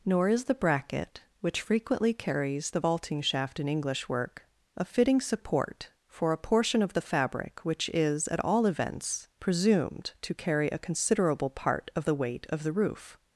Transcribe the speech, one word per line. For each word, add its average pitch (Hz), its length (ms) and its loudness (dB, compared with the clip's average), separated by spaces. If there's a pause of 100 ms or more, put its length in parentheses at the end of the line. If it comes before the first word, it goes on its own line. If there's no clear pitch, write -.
Nor 185 240 4
is 233 160 2
the 262 100 2
bracket 147 640 0 (200)
which 175 200 -2
frequently 226 520 0
carries 143 580 -2
the 170 120 -2
vaulting 165 420 0
shaft 135 380 -2
in 143 100 -2
English 143 400 -2
work - 360 -4 (320)
a 185 80 -4
fitting 254 380 2
support - 680 -4 (180)
for 160 260 -2
a 160 60 -2
portion 226 440 2
of 185 100 0
the 170 80 2
fabric - 640 -4
which - 320 -4
is 156 340 2
at - 160 -2
all 220 220 4
events - 640 -2 (120)
presumed 185 800 2
to - 140 -8
carry 151 340 0
a - 100 -2
considerable 160 680 0
part - 480 -2
of 156 80 -2
the 156 100 2
weight 123 360 -4
of 151 120 -2
the 156 100 -2
roof. - 460 -4 (180)